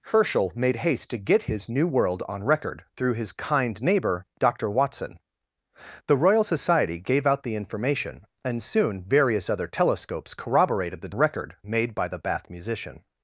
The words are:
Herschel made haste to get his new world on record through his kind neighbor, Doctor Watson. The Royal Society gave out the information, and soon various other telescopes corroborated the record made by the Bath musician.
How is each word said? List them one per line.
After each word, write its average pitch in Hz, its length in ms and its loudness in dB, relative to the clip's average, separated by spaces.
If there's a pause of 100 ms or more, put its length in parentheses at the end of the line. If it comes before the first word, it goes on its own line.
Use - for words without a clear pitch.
Herschel 120 500 2
made 123 220 2
haste 131 340 -2
to 117 80 -4
get 143 240 2
his - 260 -4
new 139 180 2
world 104 400 2
on 101 160 -6
record 127 420 -2 (120)
through 127 160 2
his 110 180 -4
kind 123 520 -2
neighbor, 113 420 0 (140)
Doctor 123 280 2
Watson. 117 520 -2 (880)
The 147 100 6
Royal 202 260 4
Society 139 540 2
gave 131 300 0
out 139 160 2
the 110 120 -4
information, 104 720 -4 (180)
and 120 200 -4
soon 110 400 0
various 117 440 2
other 90 200 -2
telescopes 104 680 -2
corroborated 110 680 0
the 92 140 -8
record 104 480 -2
made 113 320 -2
by 90 140 -2
the 90 100 -6
Bath 87 320 -4
musician. 87 540 -8 (180)